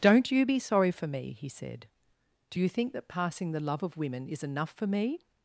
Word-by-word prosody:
"Don't 225 +6 +9
you 265 0 +6
be 270 0 +3
sorry 195 -6 +4
for 165 -1 -6
me," 135 -3 -5
he 120 +5 -10
said. 65 - -11 0.6
"Do 180 - -5
you 185 +1 +3
think 240 +6 -1
that - - -9
'passing 175 -1 -3
the 155 - -2
love 150 +3 -3
of 170 -4 -4
women' 130 -3 -4
is 155 -1 -7
enough 150 +2 -3
for 215 - -5
me?" 215 - 0
175 Hz, 230 wpm, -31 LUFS, 145-210 Hz, 0.6 s, Don't